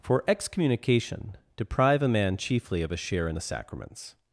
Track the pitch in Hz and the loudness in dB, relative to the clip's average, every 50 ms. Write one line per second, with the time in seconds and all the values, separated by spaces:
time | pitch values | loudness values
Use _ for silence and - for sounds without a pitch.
0 | - - - 135 - - 208 - - - - 190 170 139 120 - - - 123 117 | 2 2 0 2 2 0 0 0 -2 -6 -2 0 2 2 2 2 2 2 2 2
1 | - - - - - 107 - - _ _ _ - 113 - - - 131 135 143 143 | 2 -2 -8 -8 -8 -12 -14 -16 _ _ _ -8 -6 -4 2 2 4 4 4 4
2 | 143 127 117 107 101 95 95 95 - - 127 117 - - 95 85 82 76 87 85 | 2 2 4 4 2 2 0 -2 -2 0 -2 -2 0 0 -2 -2 0 -2 -4 -6
3 | - - 98 87 82 82 80 80 - - - 57 - - - 62 50 - - - | -4 -2 -2 0 0 -2 -2 -4 -6 -6 -8 -8 -8 -10 -12 -12 -12 -14 -16 -18
4 | - - _ _ _ _ | -18 -20 _ _ _ _